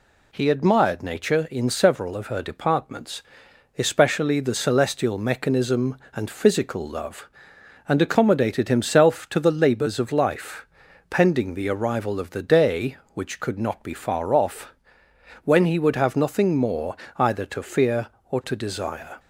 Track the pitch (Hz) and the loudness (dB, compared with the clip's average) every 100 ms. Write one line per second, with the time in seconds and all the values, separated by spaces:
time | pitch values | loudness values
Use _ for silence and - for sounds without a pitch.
0 | _ _ _ - 143 143 170 226 120 85 | _ _ _ -2 0 2 2 4 2 0
1 | 90 82 - 156 156 131 123 - 190 139 | -6 -8 -2 -2 -2 -4 -2 4 2 2
2 | 90 101 107 101 87 - 160 156 - 104 | -6 -8 -6 -8 -8 -4 -2 -2 -4 -16
3 | - - _ - - _ _ - 123 - | -14 -16 _ -20 -20 _ _ -6 -2 4
4 | 143 - 147 143 131 110 - 127 135 - | 4 4 0 0 -2 -2 0 2 2 0
5 | 123 101 113 123 139 131 123 123 127 131 | -4 -2 -2 -2 0 0 2 0 -2 -6
6 | - - 104 - 107 - - 95 76 80 | -14 -8 -8 2 2 2 -4 -6 -8 -8
7 | 76 - - - - - - - - 147 | -10 -12 -20 -20 -20 -20 -20 -18 -2 0
8 | 165 - 220 151 113 117 110 123 - 156 | 2 2 4 4 2 0 0 0 4 6
9 | 160 - - 165 160 156 156 113 123 107 | 6 4 -6 0 2 4 2 2 -2 -2
10 | 117 147 123 80 - - - _ _ - | -2 0 -2 -4 -12 -16 -20 _ _ -20
11 | _ - 180 139 95 90 98 101 117 117 | _ 2 2 2 -2 -4 -4 -2 -2 -2
12 | 104 101 90 98 90 160 135 85 127 - | -4 -6 -6 -10 4 4 6 2 -4 -8
13 | _ - 85 - - 98 110 - - 82 | _ -10 -8 -6 -6 -4 -4 -4 -10 -8
14 | - 85 85 143 98 - - _ _ _ | -4 -4 2 2 0 -6 -20 _ _ _
15 | _ _ - - - 160 175 170 151 131 | _ _ -20 -10 2 4 4 2 0 2
16 | 135 139 147 - 196 147 120 80 82 - | 0 0 0 0 2 2 0 -2 -6 -8
17 | - - 123 101 92 - - - 127 117 | -16 0 0 0 -6 -8 -4 0 2 0
18 | 113 _ _ 127 - 110 107 92 85 82 | -6 _ _ -6 -4 -6 -6 -6 -8 -8
19 | - - | -16 -20